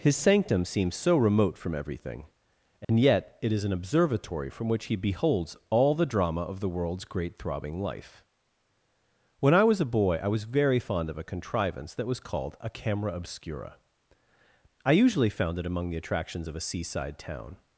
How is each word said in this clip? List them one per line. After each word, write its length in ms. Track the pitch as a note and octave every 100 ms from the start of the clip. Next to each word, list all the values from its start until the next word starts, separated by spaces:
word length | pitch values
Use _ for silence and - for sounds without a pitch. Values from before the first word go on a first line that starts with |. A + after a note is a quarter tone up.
His 160 | D3 C3+
sanctum 480 | G3+ G3+ F#3+ F#2
seems 300 | F2 G#2+ F2+
so 200 | - F3
remote 440 | E3 A2 G#2 G2 -
from 160 | F#2
everything, 500 | D2+ D2 C2 C2 A#1 D2+ _ _ _ _ _
and 180 | - A2+
yet 380 | C3+ G2+ - _
it 80 | A2+
is 120 | G#2+
an 100 | G2+
observatory 760 | F#2 F#2 D3+ E3+ A2 - E2 C#2
from 180 | - A2+
which 180 | A2+
He 100 | -
beholds 600 | G#2+ G2+ F#2 D#3+ G#2+ E2 - _
all 240 | A2+ C#3
the 140 | D3+ D#3+
drama 340 | A2+ F2 E2
of 180 | E2 F#2
the 140 | G2
world's 320 | F2 E2+ F#2
great 320 | - G2 E2+ -
throbbing 420 | E2+ C#2 D2 E2
life. 460 | G2 G#1+ - - _ _ _ _ _ _ _ _ _ _ _ _
When 120 | C#3
I 100 | F3
was 160 | A3+ G3+
a 160 | C3+
boy 200 | A#2 F#2+
I 120 | E2 G2+
was 280 | A2 G#2+
very 240 | C3+ C#3+ B2+
fond 320 | - F#2+ D#2+
of 80 | D2+
a 120 | -
contrivance 600 | F#2 - A#2+ G2 D#2+ D#2
that 140 | - A#2
was 120 | B2+
called 380 | - E2 C2+ -
a 80 | A2
camera 440 | - A2+ G2+ G#2
obscura. 640 | F2 F2+ - E2 C#2+ G1+ - _ _ _ _ _ _ _ _ _ _
I 200 | C3 E3
usually 260 | B3+ G3 A2
found 300 | - F2 F2
it 80 | E2+
among 240 | F2 F2
the 100 | E2
attractions 480 | - F2+ D#2+ F2 E2
of 80 |
a 120 | D2+ -
seaside 520 | F2 E2 - C#2+ D2+
town. 380 | - C#2 A1+ G2 _